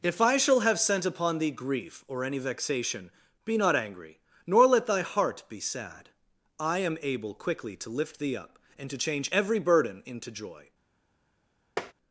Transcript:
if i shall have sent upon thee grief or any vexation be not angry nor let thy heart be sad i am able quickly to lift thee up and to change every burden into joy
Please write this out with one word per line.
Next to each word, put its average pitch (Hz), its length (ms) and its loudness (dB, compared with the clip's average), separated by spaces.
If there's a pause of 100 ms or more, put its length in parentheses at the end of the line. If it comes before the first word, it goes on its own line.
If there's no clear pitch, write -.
if 175 160 -2
i 233 180 6
shall 269 240 4
have 214 180 2
sent 190 260 2
upon 170 320 0
thee 156 140 0
grief 123 560 -6
or 127 160 -4
any 135 160 -4
vexation 123 720 -4 (340)
be 226 100 -2
not 196 200 4
angry 95 440 -6 (280)
nor 220 180 8
let 254 220 4
thy 196 140 2
heart 165 460 -2
be 107 120 -12
sad 95 500 -10 (500)
i 160 200 -2
am 170 240 -2
able 117 320 -4
quickly 120 420 -6
to - 140 -12
lift 143 300 -4
thee 135 180 -4
up - 240 -16 (160)
and 139 140 -12
to 139 60 -8
change 143 360 -4
every 202 260 2
burden 139 480 2
into 123 260 -12
joy 87 380 -14 (1400)